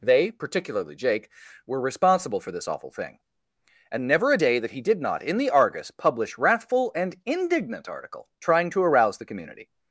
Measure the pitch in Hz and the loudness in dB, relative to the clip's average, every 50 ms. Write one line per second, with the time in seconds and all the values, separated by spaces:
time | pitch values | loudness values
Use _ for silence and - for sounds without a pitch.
0 | - 117 127 135 170 220 226 _ - - - 185 180 - 113 101 87 73 73 - | 4 4 4 4 4 0 -4 _ -12 -6 -6 -6 -6 -4 -6 -6 -6 -6 -10 -4
1 | 123 127 107 107 - _ _ - - - - - _ - 131 135 123 131 - - | -2 0 0 -2 -4 _ _ -20 -20 -20 -20 -20 _ -8 -6 -4 -4 -6 -2 2
2 | 180 180 185 185 - 139 104 92 - 98 87 85 - 87 78 71 - 67 _ - | 4 4 4 2 0 -4 -6 -6 -6 -6 -10 -8 -6 -6 -6 -6 -8 -12 _ -10
3 | 90 - 50 _ _ _ _ _ _ _ _ _ _ _ _ _ _ _ - 123 | -10 -10 -12 _ _ _ _ _ _ _ _ _ _ _ _ _ _ _ -8 -6
4 | 127 127 147 165 226 285 285 208 156 127 120 123 110 113 - 131 117 185 226 180 | 0 2 2 2 4 2 2 4 4 2 2 2 0 -4 -8 -6 0 0 0 0
5 | 139 104 85 76 - 131 180 233 285 277 - 139 123 104 - 78 76 - _ - | 0 -4 -4 -4 -4 -4 -2 -2 -2 2 4 4 4 4 2 -6 -12 -12 _ 0
6 | - 160 135 120 110 - - - 131 180 226 226 - _ 254 254 254 233 - 165 | 0 0 2 2 -4 -4 -2 0 2 2 2 2 0 _ 0 0 0 0 -2 -4
7 | 185 185 - _ _ 226 311 370 370 339 349 320 190 233 226 85 - - 80 67 | -4 -4 -6 _ _ -4 -2 -2 0 0 0 -2 -2 -4 -10 -10 -10 -12 -12 -12
8 | - - - - - _ _ _ - - 165 170 175 175 - 190 185 170 143 123 | -12 -14 -16 -16 -18 _ _ _ 0 2 4 4 2 2 0 2 2 6 6 6
9 | 113 107 95 - 110 - 110 95 80 69 - - - _ _ _ _ _ | 6 4 2 -4 -12 -12 -10 -12 -12 -14 -16 -20 -20 _ _ _ _ _